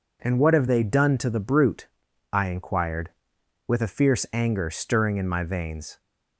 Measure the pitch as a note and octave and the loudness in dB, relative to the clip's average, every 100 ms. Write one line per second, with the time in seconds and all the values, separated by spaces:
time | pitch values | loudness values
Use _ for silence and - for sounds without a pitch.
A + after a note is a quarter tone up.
0 | _ _ B2 B2 D3+ D#3+ B2+ A#2+ G#2+ C#3 | _ _ -2 2 4 4 2 2 2 2
1 | C#3+ C3 B2+ A2 G#2+ C#3+ B2+ - - _ | 2 2 0 -4 0 2 2 0 -16 _
2 | _ _ _ G2+ F#2+ F2+ - F#2 E2+ E2 | _ _ _ -2 -2 -6 -4 -2 -2 -4
3 | E2 _ _ _ _ _ - A#2 A2 - | -8 _ _ _ _ _ -4 -2 -2 0
4 | C#3 B2 - A#2 A#2 G#2 D#2+ - - A#2 | 2 2 -2 -2 -2 -2 -4 -6 -2 0
5 | G#2+ G2+ F#2+ F2 E2+ F#2 E2 D#2 D2+ - | 0 -2 -2 -2 -2 -4 -6 -8 -12 -18
6 | _ _ _ | _ _ _